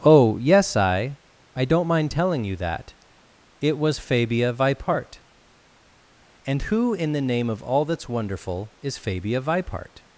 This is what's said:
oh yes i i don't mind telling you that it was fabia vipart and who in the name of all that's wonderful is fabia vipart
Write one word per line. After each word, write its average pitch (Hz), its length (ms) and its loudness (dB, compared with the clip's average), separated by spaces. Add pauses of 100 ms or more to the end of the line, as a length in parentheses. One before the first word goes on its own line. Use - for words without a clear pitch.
oh 135 340 8
yes 175 380 2
i 101 420 0 (380)
i 131 100 0
don't 165 220 2
mind 160 240 0
telling 160 360 -2
you 98 120 -4
that 85 360 -6 (680)
it 147 180 0
was 151 220 0
fabia 120 540 0
vipart 135 680 -2 (1300)
and 139 180 -2
who 233 300 0
in 165 180 -2
the 147 100 -2
name 120 280 0
of 110 120 -6
all 139 240 -2
that's 160 220 -6
wonderful 101 640 -6 (100)
is 139 160 -8
fabia 101 440 -4
vipart 160 600 -6 (160)